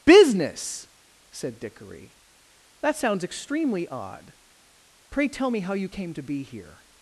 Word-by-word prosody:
"Business!" 315 - +8 0.4
said - - -9
Dickory. - - -16 0.6
"That 300 0 +1
sounds 210 -11 0
extremely 265 - -3
odd. - - -12 0.8
Pray 285 0 +1
tell 260 +1 -3
me 225 -3 -1
how 195 +1 -4
you 195 -2 -4
came 180 -3 -9
to 155 - -9
be 140 0 -6
here." 110 -9 -18
205 Hz, 135 wpm, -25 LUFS, 175-285 Hz, 0.8 s, Business